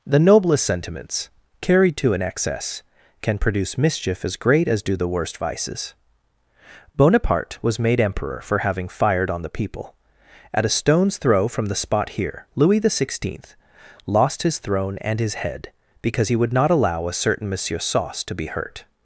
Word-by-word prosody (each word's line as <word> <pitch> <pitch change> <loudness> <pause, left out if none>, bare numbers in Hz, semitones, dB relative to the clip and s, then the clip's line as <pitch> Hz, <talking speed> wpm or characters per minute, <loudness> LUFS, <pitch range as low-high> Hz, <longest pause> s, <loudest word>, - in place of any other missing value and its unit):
The 140 0 +4
noblest 175 -4 +6
sentiments, 90 -1 -4 0.3
carried 185 -2 +5
to 130 -6 +2
an 95 0 -2
excess, 90 - -4 0.4
can 110 - -1
produce 100 -3 -2
mischief 125 - 0
as 90 - -3
great 150 +8 +3
as 110 -8 +1
do 95 -1 -1
the 90 -1 -2
worst 90 -2 -4
vices. - - -5 1.0
Bonaparte - - +3
was 115 -1 0
made 120 +1 +2
Emperor 105 -4 -2
for - - -1
having 95 -2 -3
fired 95 -3 +1
on 85 -2 -4
the 80 - -7
people, - - -8 0.6
at - - +2
a - - +1
stone's 185 +7 +3
throw 95 +2 +3
from 110 -2 -4
the 100 - -4
spot - - -1
here - - -6
Louis 175 - +5
the 220 +1 +3
Sixteenth. 475 - -4 0.5
lost - - +2
his 170 -3 +1
throne 95 -1 -3
and 110 +1 -3
his 110 -2 -1
head - - -7 0.3
because 115 -1 0
he 120 - +2
would 120 0 +1
not 130 +5 +3
allow 85 - +2
a 85 - -5
certain 105 +3 0
Monsieur 95 -1 -3
Sauce - - -2
to - - -8
be - - -6
hurt. - - -8
110 Hz, 175 wpm, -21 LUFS, 95-150 Hz, 1.0 s, noblest